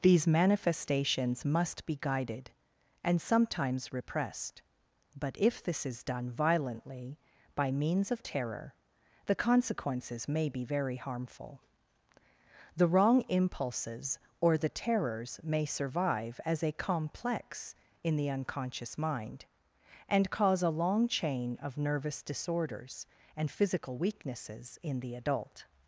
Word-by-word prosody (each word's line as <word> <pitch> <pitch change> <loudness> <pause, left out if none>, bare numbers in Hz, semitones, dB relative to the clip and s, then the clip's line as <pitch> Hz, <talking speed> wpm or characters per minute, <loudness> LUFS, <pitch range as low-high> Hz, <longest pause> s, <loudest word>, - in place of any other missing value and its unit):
These 180 -4 +8
manifestations 155 -8 +3
must 165 +4 +1
be 160 - -2
guided, 130 -4 -2 0.5
and 175 -1 +3
sometimes 140 - +2
repressed; 125 -1 -4 0.5
but 140 -2 -4
if 230 +4 +3
this 165 -5 -2
is 125 -4 -5
done 125 -1 -4
violently, 135 -2 -1 0.3
by 140 -2 +1
means 160 +8 +1
of 240 -2 -2
terror, 120 -6 -5 0.5
the 200 - +3
consequences 140 - +1
may 155 +1 +1
be 125 -2 -4
very 135 -1 -1
harmful 125 -1 -8 1.2
the 175 -1 +6
wrong 215 +8 +7
impulses 135 -8 -1 0.2
or 170 -1 +6
the 155 -1 0
terrors 125 - -1
may 155 -1 +1
survive 135 -6 -1
as 165 0 0
a 155 - +2
"complex" 175 +8 -3 0.3
in 165 -2 +1
the 145 -1 0
unconscious 130 -2 -5
mind, 150 -8 -3 0.6
and 195 -1 +4
cause 190 -3 +3
a 170 - +4
long 185 +9 +2
chain 125 - -1
of 145 -3 -6
nervous 145 0 -1
disorders 155 -4 -4 0.3
and 155 -1 -1
physical 180 -11 0
weaknesses 125 - -5
in 140 -7 -3
the 125 -1 -7
adult. 125 - -3
145 Hz, 125 wpm, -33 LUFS, 125-175 Hz, 1.2 s, These